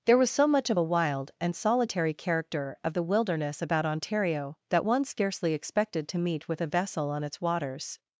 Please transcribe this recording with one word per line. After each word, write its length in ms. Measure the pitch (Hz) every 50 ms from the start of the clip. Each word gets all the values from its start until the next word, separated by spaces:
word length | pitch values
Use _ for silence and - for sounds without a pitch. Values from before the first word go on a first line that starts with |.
| _
There 120 | - 233
was 140 | 254 262 220
so 160 | - - 285
much 240 | 302 294 277 262 -
of 80 | 214
a 60 | 180
wild 500 | 165 160 170 170 170 147 143 135 135 - _ _
and 160 | 170 170 175
solitary 560 | - - 214 240 254 240 226 - 185 165 160
character 680 | 151 - - 185 165 160 160 _ - 151 139 139 - _ -
of 80 | 160
the 100 | 156 185
wilderness 580 | 170 165 196 220 233 202 170 156 151 147 143 -
about 240 | 165 147 165 156 156
Ontario, 720 | 156 156 156 - - 214 214 202 175 156 147 143 139 147 _ _ _
that 180 | - 170 -
one 220 | 208 233 269 277
scarcely 480 | - - - 196 196 190 - - 165 156
expected 520 | 147 - - _ - - _ - 160 151 -
to 80 | - 175
meet 320 | 175 175 165 147 - -
with 100 | 160 -
a 60 | 175
vessel 440 | 151 175 175 196 190 - 165 147 143
on 140 | 147 147 147
its 160 | 147 - -
waters. 580 | 175 170 170 170 156 135 131 147 - - - _ _ _ _